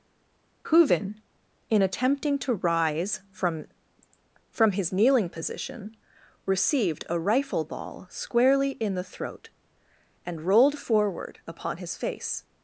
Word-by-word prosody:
Hooven, 215 - +4 0.5
in 215 -2 +4
attempting 270 +9 +1
to 255 -3 0
rise 170 0 0
from 175 -5 -3 0.8
from 220 -3 +3
his 190 -2 -2
kneeling 215 -1 +4
position, 210 +6 -7 0.5
received 195 - +1
a 170 0 -1
rifle 225 +11 +1
ball - - -9
squarely 275 +3 +2
in 210 -7 -3
the 180 - -3
throat, - - -9 0.7
and 170 -1 -7
rolled 260 +9 +5
forward 210 -7 -1
upon - - -6
his - - -6
face. - - -4
210 Hz, 115 wpm, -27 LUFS, 180-255 Hz, 0.8 s, rolled